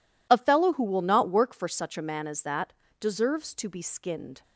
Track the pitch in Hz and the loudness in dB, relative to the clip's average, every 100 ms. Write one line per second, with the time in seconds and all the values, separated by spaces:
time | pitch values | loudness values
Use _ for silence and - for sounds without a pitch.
0 | _ _ _ 247 - 285 359 285 214 190 | _ _ _ 4 6 4 4 2 0 0
1 | 180 208 185 196 247 - 170 - 165 - | 4 2 4 2 0 -2 -8 -6 -8 -6
2 | 156 151 151 151 147 147 - _ _ _ | -6 -6 -6 -8 -6 -6 -6 _ _ _
3 | 214 196 233 311 - - 208 180 - - | -6 0 0 -2 -6 -10 -10 -8 -10 -8
4 | 180 156 139 135 _ | -8 -8 -8 -14 _